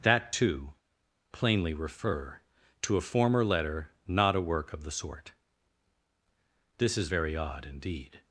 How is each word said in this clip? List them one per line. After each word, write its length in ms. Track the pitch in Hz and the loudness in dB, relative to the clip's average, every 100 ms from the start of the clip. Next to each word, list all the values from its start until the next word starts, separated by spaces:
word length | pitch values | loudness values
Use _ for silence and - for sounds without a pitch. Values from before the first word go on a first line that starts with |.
That, 320 | 113 117 - | 6 4 2
too, 420 | - 113 71 69 - _ _ _ _ _ | 0 2 0 -8 -18 _ _ _ _ _
plainly 420 | - 117 104 85 | -2 2 2 2
refer 680 | 76 78 - 113 76 69 - _ _ _ _ | -2 -6 -4 -2 -2 -6 -14 _ _ _ _
to 160 | - 98 | 0 0
a 40 | |
former 420 | - 120 120 123 | 2 2 4 4
letter 480 | 107 87 78 78 78 _ - | 2 2 0 -4 -8 _ -2
not 280 | 90 98 95 | 2 4 2
a 60 | |
work 320 | 85 82 76 | 0 -2 -2
of 100 | 73 | -10
the 80 | 76 | -8
sort. 420 | - 76 71 - _ _ _ _ _ _ _ _ _ _ _ _ _ _ - | -8 -8 -12 -16 _ _ _ _ _ _ _ _ _ _ _ _ _ _ -2
This 200 | 117 - | 0 0
is 120 | 80 | 0
very 280 | 87 80 | 0 0
odd 300 | 80 78 73 | -2 -4 -6
indeed.' 560 | 69 69 92 78 65 - _ | -12 -10 -8 -8 -10 -20 _